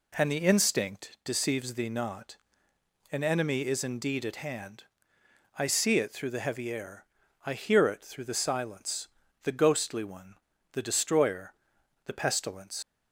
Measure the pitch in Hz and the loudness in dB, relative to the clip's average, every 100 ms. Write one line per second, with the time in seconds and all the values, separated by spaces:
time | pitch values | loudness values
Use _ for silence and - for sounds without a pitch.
0 | _ - 147 147 170 202 - - 98 101 | _ 0 0 4 6 6 4 2 -2 -6
1 | - - - 120 - 131 123 120 113 117 | -16 -10 -4 0 2 0 -2 -4 -4 -2
2 | 117 98 117 - _ _ _ _ _ _ | -4 -8 -14 -20 _ _ _ _ _ _
3 | _ 143 147 165 156 131 131 135 131 120 | _ -2 0 2 2 0 0 -2 -2 -4
4 | 139 135 117 - 151 120 98 107 _ _ | -2 -2 -4 -8 -10 -10 -12 -18 _ _
5 | _ _ _ _ _ - 139 - 220 208 | _ _ _ _ _ -4 0 2 4 2
6 | 104 - 131 120 135 120 117 117 95 101 | 2 -4 -6 -4 -4 -4 -6 -6 -10 -16
7 | _ _ _ _ - 127 - 214 127 104 | _ _ _ _ -8 -8 4 6 6 2
8 | - - 123 117 - 127 120 98 - - | -12 -12 -6 -2 -2 -2 -4 -8 -8 -8
9 | - _ _ _ - 131 156 147 - 117 | -10 _ _ _ -6 4 6 6 -2 -6
10 | 101 92 95 101 _ _ _ 135 120 - | -6 -12 -20 -20 _ _ _ -8 -2 -2
11 | - 160 131 92 95 _ _ _ _ _ | 4 6 4 2 -10 _ _ _ _ _
12 | - - 143 - 117 95 95 - - _ | -14 -2 0 0 -4 -10 -12 -12 -12 _
13 | _ | _